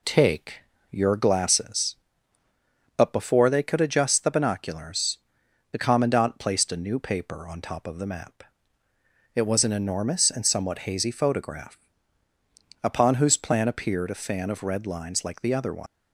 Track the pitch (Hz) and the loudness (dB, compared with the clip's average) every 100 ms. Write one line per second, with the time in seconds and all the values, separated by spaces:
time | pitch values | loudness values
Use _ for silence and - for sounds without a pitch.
0 | - - 123 78 - - _ _ _ - | 4 6 6 2 -8 -20 _ _ _ 2
1 | 98 104 107 92 90 - - - - - | 2 4 4 4 2 0 0 -6 -6 -8
2 | _ _ _ _ _ _ _ _ _ - | _ _ _ _ _ _ _ _ _ 2
3 | - 110 - 123 123 143 143 160 156 147 | 2 2 2 4 6 4 0 0 2 2
4 | 139 - - 151 139 90 - 80 80 - | 2 0 2 2 0 -2 -6 -10 -8 -4
5 | - - _ _ _ _ _ - - 120 | -4 -6 _ _ _ _ _ -4 2 4
6 | 120 120 117 - 107 95 - 87 92 131 | 4 4 2 -2 -4 0 -2 -2 -4 -6
7 | - 95 - 78 85 82 - 82 87 82 | -2 -4 -4 -12 -10 -12 -10 -10 -10 -8
8 | 98 87 - _ - _ _ _ _ _ | -8 -8 -12 _ -20 _ _ _ _ _
9 | _ _ _ - 110 110 117 104 98 95 | _ _ _ -2 2 2 2 0 0 -2
10 | 110 180 - - 110 104 95 87 - 95 | -2 0 0 0 0 0 -2 -4 -6 -4
11 | 110 - 143 113 - 76 67 - _ _ | -4 0 0 0 -6 -12 -14 -20 _ _
12 | _ _ _ _ _ _ _ - 117 - | _ _ _ _ _ _ _ -6 -2 4
13 | 120 131 147 - - 117 110 - - 92 | 4 6 2 2 0 0 0 -2 -4 -2
14 | 90 101 - 98 92 104 98 95 107 85 | -4 -8 -6 -4 -4 -4 -4 -4 -4 -8
15 | 82 90 87 82 117 131 123 82 78 _ | -6 -6 -8 -6 -2 -2 -4 -8 -14 _
16 | _ | _